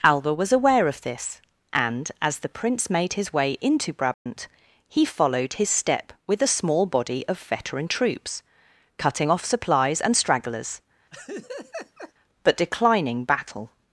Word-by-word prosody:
Alva 150 +1 +5
was 190 +5 -2
aware 260 -1 +5
of 140 - -4
this, 120 0 -7 0.3
and, 120 +5 0
as 150 -3 0
the - - -6
prince 240 +1 -2
made 175 -1 0
his 205 -1 -4
way 135 -3 0
into 290 +3 +1
Brabant, - - -5 0.4
he 310 0 +3
followed 130 - 0
his 210 -2 0
step - - +1 0.2
with 205 +5 0
a 275 - +4
small 175 - +3
body 130 -6 -2
of 185 -2 -3
veteran 150 +4 -5
troops, 245 +8 -2 0.6
cutting 150 -1 0
off 170 +1 +2
supplies 155 - +2
and 235 +2 +3
stragglers, - - 0 1.6
but - - +4
declining 170 - +2
battle. 115 -5 -2
170 Hz, 140 wpm, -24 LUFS, 135-225 Hz, 1.6 s, Alva